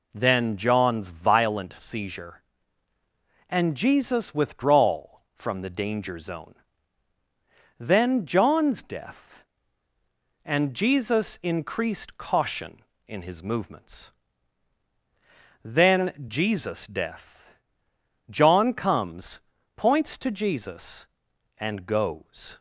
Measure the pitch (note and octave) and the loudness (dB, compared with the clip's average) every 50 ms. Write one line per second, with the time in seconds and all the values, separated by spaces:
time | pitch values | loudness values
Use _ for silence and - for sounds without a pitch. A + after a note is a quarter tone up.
0 | _ _ - G#2 B2 B2+ B2+ B2 A#2+ A2+ G#2+ F#2 G2+ A#2+ B2 B2+ B2 B2 A#2 A2 | _ _ -6 2 2 4 4 4 2 -2 -4 -2 2 4 4 6 6 4 2 0
1 | G2+ F2 E2 E2 F2 G#2+ G#2 A2+ A#2 A2 G#2+ G#2 F#2 E2+ - - - - - A2+ | -4 -8 -14 0 4 4 6 6 4 2 0 -2 -6 -8 -12 -18 -14 -8 -6 -6
2 | G2+ F#2+ - - E2+ E2+ - - _ _ _ _ _ _ _ _ _ _ _ _ | -6 -6 -8 -12 -14 -16 -18 -20 _ _ _ _ _ _ _ _ _ _ _ _
3 | _ _ _ _ _ _ _ _ _ _ F3 F3+ F3 E3+ D3 A#2+ F3 C4 C#4 C#4+ | _ _ _ _ _ _ _ _ _ _ 0 0 0 0 0 0 2 2 2 2
4 | A#3+ - B3+ A#3+ G#3 - - D3 D3 - - - A#2+ C#3+ D3 C#3+ B2 G2+ E2 D2 | 2 0 -2 -4 -4 -4 -2 -2 -2 -2 -2 -2 2 4 6 6 6 4 2 -2
5 | D2 - - _ _ _ _ _ - A#2+ G2 F#2+ F#2 F#2+ F2+ F#2+ G2+ G#2 G#2+ G#2+ | -8 -18 -20 _ _ _ _ _ -6 -6 -4 -4 -6 -8 -6 -4 -4 -2 -4 -4
6 | F#2+ G2 F2 E2 E2 - F2+ E2 D#2+ - - _ _ _ _ _ _ _ _ _ | -6 -8 -10 -10 -10 -10 -12 -12 -12 -18 -20 _ _ _ _ _ _ _ _ _
7 | _ _ _ _ _ _ _ _ _ _ _ _ _ _ _ _ A#2+ A#2+ F3 G#3+ | _ _ _ _ _ _ _ _ _ _ _ _ _ _ _ _ 0 2 2 4
8 | A#3+ B3 C4 B3 F3 C#3 - F3+ G#3+ C#4 D#4 D#4+ D#4 D4 A3+ - - - - D#2+ | 4 2 0 -2 -2 2 4 4 4 4 4 2 2 0 0 -2 -6 -10 -10 -10
9 | - - - - - _ - - _ _ _ _ _ _ _ _ _ _ _ _ | -10 -12 -18 -20 -20 _ -20 -20 _ _ _ _ _ _ _ _ _ _ _ _
10 | _ _ _ _ _ _ _ _ _ D#3 D3+ C#3+ D3 C#3 B2+ - G3+ B3 C#4 C#4 | _ _ _ _ _ _ _ _ _ -4 0 0 0 -2 -2 -2 0 2 2 0
11 | A#3 - A#3+ A3 G#3 - - - - F3 E3+ E3 D3+ - - - A3+ A#3 G3+ - | 2 2 0 0 0 -2 -10 -8 -4 -4 -2 -2 -4 -6 -4 -4 -2 -2 -2 -4
12 | - - - - - - - E3+ C#3 - - - E2+ D#2+ E2 - _ _ _ _ | -8 -10 -12 -18 -4 0 0 0 0 0 -6 -8 -10 -12 -14 -20 _ _ _ _
13 | _ - A2+ G2 F2 F2+ F2+ D#2+ E2+ G2+ A#2 A#2 G2 - D#2+ E2 _ - - - | _ -12 -10 -10 -8 -10 -12 -8 -6 -4 -4 -4 -4 -8 -14 -20 _ -18 -18 -18
14 | - - _ _ _ _ _ _ _ _ _ _ _ _ _ _ _ _ _ _ | -18 -20 _ _ _ _ _ _ _ _ _ _ _ _ _ _ _ _ _ _
15 | _ _ _ _ _ _ _ _ _ _ _ _ _ A#2 A2+ D#3 F3 F#3 F#3+ F#3 | _ _ _ _ _ _ _ _ _ _ _ _ _ -2 4 6 6 6 6 4
16 | F#3 F#3 - - C#3 A2 G#2 C3+ F3+ G#3+ A3+ D#3+ - G2+ F2 - - - G2+ G2 | 2 -2 -4 -10 -12 -6 -2 -2 0 0 0 -2 -4 -6 -8 -8 -12 -8 -4 -4
17 | F2 D#2 D2+ - - - - - - - _ _ _ _ _ _ _ _ _ _ | -4 -4 -6 -14 -20 -20 -20 -20 -20 -20 _ _ _ _ _ _ _ _ _ _
18 | _ _ _ _ _ - G2+ - D3+ D#3 E3+ G3 A3 B3+ A#3+ - - G3 E3 B2 | _ _ _ _ _ -12 2 4 6 6 6 6 4 2 -2 -2 0 2 2 2
19 | G2+ F2 E2 F2 - - - - _ _ _ _ _ _ _ - - A3+ C#4 D#4 | 0 -4 -8 -12 -14 -14 -16 -20 _ _ _ _ _ _ _ 0 2 2 2 2
20 | D4 - - - - C4 G#3 - G#3+ G3+ E3+ A#2+ - F#2+ E2+ E2 - - - - | 0 -4 -10 -6 -6 -6 -4 -2 -2 -2 -2 -2 -6 -10 -12 -12 -14 -14 -14 -16
21 | - _ _ _ _ _ _ _ _ _ _ _ G#2+ A2 G#2 G2 F#2 F#2 G#2+ G#2+ | -18 _ _ _ _ _ _ _ _ _ _ _ -6 -6 -6 -6 -4 0 0 0
22 | G#2+ F2+ D2+ D#2 - _ _ - - - - - | 2 0 -4 -8 -16 _ _ -16 -16 -16 -16 -16